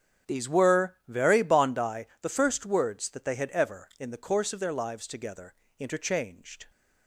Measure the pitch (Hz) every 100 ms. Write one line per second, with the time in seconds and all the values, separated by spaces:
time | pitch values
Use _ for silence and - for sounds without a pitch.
0 | _ _ - 139 123 175 185 180 185 _
1 | - 120 139 214 175 156 135 123 117 113
2 | - _ - - 277 - 202 196 120 104
3 | - 135 139 127 135 175 143 95 - _
4 | 127 120 - 202 202 196 185 139 117 117
5 | - 120 113 95 90 _ _ _ 135 156
6 | - 180 107 87 - - - _ _ _